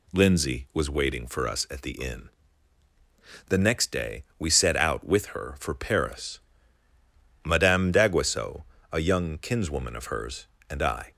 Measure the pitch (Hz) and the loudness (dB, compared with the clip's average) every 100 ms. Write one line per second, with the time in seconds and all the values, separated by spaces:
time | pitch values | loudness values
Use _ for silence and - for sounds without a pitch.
0 | _ 92 98 87 73 64 - 80 73 73 | _ 4 6 6 2 -4 -4 -2 -2 0
1 | 67 62 62 - 58 53 - 65 65 62 | 0 -2 -8 -4 -4 -4 -6 -8 -10 -8
2 | 64 60 - _ _ _ _ _ _ _ | -8 -8 -16 _ _ _ _ _ _ _
3 | _ _ - - - 92 101 123 - 65 | _ _ -20 -20 0 2 2 2 -2 -2
4 | 58 53 - _ 85 - 90 71 78 67 | -6 -8 -16 _ 2 4 4 2 0 -2
5 | - 101 - - 62 69 - - - 101 | 2 2 2 -10 -10 -10 -8 -8 0 0
6 | 60 - - - _ _ _ _ _ _ | 0 -8 -14 -14 _ _ _ _ _ _
7 | _ _ _ _ 82 85 92 92 92 95 | _ _ _ _ 0 4 4 4 4 4
8 | 107 82 67 - 50 76 - - _ 82 | 4 2 0 -4 -6 -12 -18 -20 _ -2
9 | 82 92 85 78 - 120 87 69 62 58 | 0 0 0 -6 -4 -2 -2 -4 -6 -10
10 | - 60 58 - - _ _ 69 73 55 | -6 -6 -6 -12 -16 _ _ -2 -2 -2
11 | - | -10